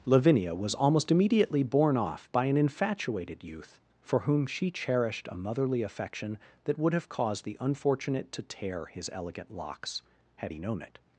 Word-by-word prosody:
Lavinia 130 Hz, -, +6 dB
was 100 Hz, +3 st, -2 dB
almost 145 Hz, +3 st, +4 dB
immediately 190 Hz, -4 st, +5 dB
borne 140 Hz, +3 st, +4 dB
off 120 Hz, -4 st, -2 dB
by 125 Hz, 0 st, +3 dB
an 135 Hz, +1 st, +3 dB
infatuated 145 Hz, -, -1 dB
youth 80 Hz, -2 st, -15 dB, 0.2 s
for -, -, +1 dB
whom 145 Hz, -1 st, +2 dB
she 180 Hz, +7 st, -2 dB
cherished 125 Hz, -, -1 dB
a -, -, -10 dB
motherly 115 Hz, +6 st, -1 dB
affection 105 Hz, +1 st, -7 dB, 0.2 s
that 145 Hz, -1 st, -1 dB
would 165 Hz, +2 st, +3 dB
have 170 Hz, -2 st, 0 dB
caused 105 Hz, -3 st, -3 dB
the 105 Hz, -, -7 dB
unfortunate 135 Hz, 0 st, -1 dB
to -, -, -7 dB
tear 90 Hz, -4 st, -7 dB
his -, -, -9 dB
elegant -, -, -9 dB
locks, -, -, -7 dB, 0.4 s
had -, -, -7 dB
he 80 Hz, -, -10 dB
known 100 Hz, +3 st, -5 dB
it. -, -, -16 dB
130 Hz, 170 wpm, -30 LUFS, 105-150 Hz, 0.4 s, Lavinia